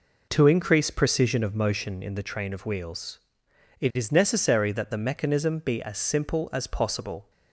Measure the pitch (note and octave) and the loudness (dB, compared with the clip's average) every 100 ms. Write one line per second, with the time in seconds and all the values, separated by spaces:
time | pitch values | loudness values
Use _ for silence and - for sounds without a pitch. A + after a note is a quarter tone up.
0 | _ _ _ - D3 F3 - D#3+ D3 - | _ _ _ 6 6 6 4 2 2 0
1 | C3+ - A#2+ A#2+ G#2+ G#2 G#2+ G#2 - F#2 | 0 2 2 2 -2 0 0 0 -6 -8
2 | G2+ G2 G2 - G2 F#2+ A2 G2 E2+ E2 | -6 -6 -6 -6 -6 -6 -6 -6 -6 -10
3 | - - _ _ _ _ _ _ C#3 B2+ | -12 -16 _ _ _ _ _ _ -2 -2
4 | A2 D3+ G3 A3 - A2+ G#2 G#2 G#2 A2 | 2 4 4 2 2 4 2 -2 -4 -2
5 | A2+ D3+ C#3+ D3 D#3+ D#3+ D3+ A2+ - G#2 | -2 -2 0 0 0 -2 -4 -4 -6 -6
6 | - D3 D3+ D#3+ D#3+ C3+ - - A2 - | -2 -2 -2 -4 -4 -6 -6 -2 -2 -2
7 | G#2 E2+ - _ _ | -8 -10 -14 _ _